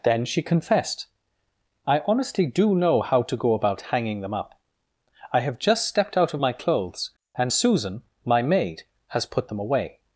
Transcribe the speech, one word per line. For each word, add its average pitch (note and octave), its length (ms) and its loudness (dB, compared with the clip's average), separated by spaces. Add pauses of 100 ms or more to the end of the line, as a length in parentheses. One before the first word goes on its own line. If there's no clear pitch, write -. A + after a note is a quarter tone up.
Then A#2 220 2
she - 160 -2
confessed: - 680 0 (760)
"I D3 220 2
honestly A3+ 380 0
do F#3+ 300 2
know E3+ 260 4
how B2+ 220 2
to B2 140 -4
go A#2 160 2
about G#2 280 0
hanging A2 400 -2
them G2 120 -6
up. G2+ 220 -8 (760)
I B2+ 100 2
have B2 180 -6
just A3 280 0
stepped - 300 -2
out F3 160 2
of C#3+ 80 -4
my C3 140 0
clothes A2+ 580 -4 (260)
and B2 160 0
Susan, A#2 520 0 (220)
my A#2+ 180 2
maid, B2+ 400 0 (260)
has - 180 -4
put - 220 -4
them G#2 100 -6
away." G#2 420 -4 (140)